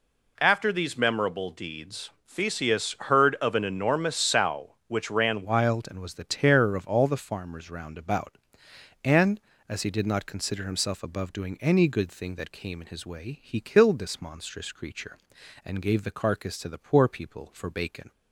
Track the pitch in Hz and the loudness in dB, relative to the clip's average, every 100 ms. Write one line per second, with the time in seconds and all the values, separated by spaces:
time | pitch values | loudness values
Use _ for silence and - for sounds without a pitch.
0 | _ _ _ _ 170 202 214 180 156 123 | _ _ _ _ 4 4 2 0 -4 2
1 | 117 113 101 87 92 85 90 78 78 - | 2 2 0 -2 -8 -8 -10 -10 -14 -14
2 | - _ _ - 208 - 127 107 - - | -16 _ _ -6 -4 -2 2 2 0 -8
3 | - 135 139 - 123 110 101 95 104 151 | 2 6 6 4 0 0 -2 0 0 0
4 | 165 - - 120 92 71 71 _ _ 113 | -2 -2 0 2 2 -2 -10 _ _ -4
5 | - 107 113 110 95 117 117 113 - 95 | -2 0 0 0 0 2 4 0 -6 -12
6 | 92 - 85 - 143 139 113 98 95 110 | -12 -12 -10 2 4 6 4 0 0 2
7 | 139 143 - 101 90 82 80 85 78 80 | 2 0 -4 -8 -8 -12 -12 -12 -12 -12
8 | 80 101 - _ _ _ - - - _ | -2 -2 -4 _ _ _ -20 -20 -20 _
9 | 131 156 190 208 _ _ - 104 104 104 | 4 6 4 0 _ _ -8 -4 -2 0
10 | 101 101 - 95 - 98 98 95 101 95 | 0 -2 -4 -8 -6 -6 -4 -4 -4 -4
11 | 87 95 92 101 92 95 156 185 165 117 | -8 -6 -6 -6 -8 -4 2 4 4 2
12 | 90 - 90 90 90 - 101 85 85 85 | -2 -6 -10 -8 -12 -10 -10 -10 -10 -12
13 | 92 82 95 147 - 113 - 208 226 139 | -10 -12 -12 -14 -6 -6 4 6 6 4
14 | 92 - 82 78 - 82 - - 80 - | -4 -8 -12 -12 -14 -12 -14 -10 -12 -10
15 | - - _ - - - - 95 95 107 | -14 -16 _ -20 -20 -18 -8 -4 0 0
16 | 98 - 110 101 95 - 87 78 _ 147 | 0 -2 0 0 -6 -10 -10 -12 _ 6
17 | 127 - 82 - 69 - 85 85 85 - | 6 0 -12 -12 -16 -10 -8 -4 -6 -8
18 | - _ _ | -20 _ _